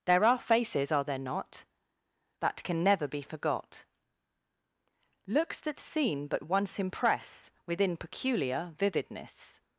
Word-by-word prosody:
There 180 +3 +6
are 245 +2 +6
faces 225 -13 +2
are 145 -2 +3
there 140 -2 -3
not? 130 -1 -6 0.7
That - - -1
can 170 -1 -1
never 195 -6 +4
be 145 +1 -5
forgot. 145 +2 -4 1.4
Looks 305 - +1
that 305 -2 -4
seen 230 - +1
but 145 - -2
once 195 +3 0
impress 185 -1 0 0.2
Within 175 +1 +1
peculiar 165 - -2
vividness. 200 -1 -3
180 Hz, 125 wpm, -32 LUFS, 145-215 Hz, 1.4 s, There